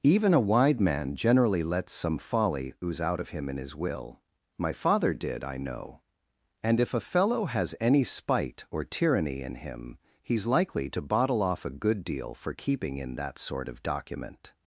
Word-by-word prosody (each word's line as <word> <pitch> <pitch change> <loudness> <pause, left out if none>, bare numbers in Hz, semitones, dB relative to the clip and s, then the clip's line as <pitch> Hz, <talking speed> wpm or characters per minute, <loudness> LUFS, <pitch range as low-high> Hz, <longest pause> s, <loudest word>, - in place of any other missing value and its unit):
Even 195 +7 +6
a 165 - +8
wide 120 +5 +5
man 75 -6 +1
generally 115 - +5
lets 90 +3 -2
some 80 -2 -1
folly 75 - -1
ooze 85 -1 -3
out 85 +1 0
of 90 - -5
him 75 -4 -6
in 70 0 -4
his 70 +2 -9
will, 70 -7 -6 0.4
my - - -1
father - - +3
did, - - -5
I 70 -1 -6
know; 65 -2 -8 0.6
and 115 +1 +3
if 120 - +2
a 120 - +1
fellow 200 - +2
has 95 - -1
any 130 +4 +5
spite 60 - -1
or - - -3
tyranny 70 -3 +1
in 65 -1 -7
him, - - -11 0.3
he's 115 -3 -1
likely 125 - +1
to - - -3
bottle 115 - +2
off 90 -2 -1
a - - -4
good 100 +6 -1
deal 70 -7 -5
for - - -6
keeping 125 - -3
in 65 -2 -6
that - - -6
sort 65 -1 -4
of 65 0 -12
document. - - -6
90 Hz, 190 wpm, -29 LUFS, -, 0.6 s, a